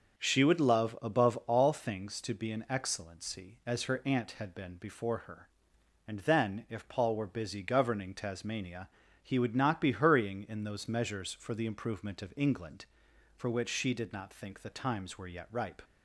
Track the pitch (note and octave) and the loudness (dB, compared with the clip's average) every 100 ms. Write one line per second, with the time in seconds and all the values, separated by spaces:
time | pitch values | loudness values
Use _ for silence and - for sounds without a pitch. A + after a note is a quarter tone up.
0 | _ _ - C3+ C#3+ E3+ C3+ A2+ A2+ A2+ | _ _ 2 6 6 6 6 6 4 -4
1 | A#2 G#2 A#2+ A#2 - A#2+ C#3 D3+ - F#2 | -2 6 6 4 2 6 6 2 -6 -6
2 | G2+ - - G#2 A2+ A2 - C3 - - | -8 -8 -6 -4 -4 -4 -4 -4 -2 -6
3 | E2 E2+ - - F#2 A2 - A#2+ - C3 | -8 -12 -10 -10 -14 -12 -4 -4 -2 -2
4 | C3+ C3 A2 - G#2 F#2 F#2 F2+ G#2+ - | 0 0 -2 -10 -10 -10 -12 -10 -12 -6
5 | A#2 A2 - D#2+ - _ _ _ _ _ | -2 -2 -6 -18 -20 _ _ _ _ _
6 | - G#2 - D#3 G#2+ G2+ - A2 - - | -12 -4 2 4 4 -2 -8 -10 -6 0
7 | A#2 A2 G#2 A2+ G#2+ G2+ F#2 B2+ B2 G#2+ | 2 2 -2 -4 -6 -6 2 2 2 0
8 | F#2 F#2+ G#2 F#2+ G#2 A2 F2+ F2+ F#2+ _ | -4 -8 -8 -6 -6 -6 -8 -10 -14 _
9 | _ _ - B2+ A#2+ A#2+ C#3 D#3+ D3 A2 | _ _ -2 2 2 4 4 4 2 4
10 | D#3+ C#3+ G2+ F#2+ G#2 A2 G#2 G#2 - A#2 | 6 6 4 -6 -8 -6 -6 -6 -2 -2
11 | A2 G#2 F2+ - - A2 A2+ G#2 A#2 G2+ | -2 -4 -8 -10 -6 -4 -4 -4 -6 -4
12 | G#2 F2+ F#2+ - C#3+ A#2+ E2 - - _ | -6 -8 -10 0 0 0 -4 -14 -20 _
13 | _ _ _ _ B2 A#2 A#2 - C3 A#2+ | _ _ _ _ -2 -2 -2 -2 0 0
14 | G#2+ G2+ F#2+ - G#2 F#2+ G#2+ - C3 A2 | -4 -6 -10 -12 -12 -10 -12 -4 -2 -2
15 | F#2 - F#2 F2 - A#2+ G2 - - _ | -6 -10 -10 -12 -8 -6 -6 -10 -20 _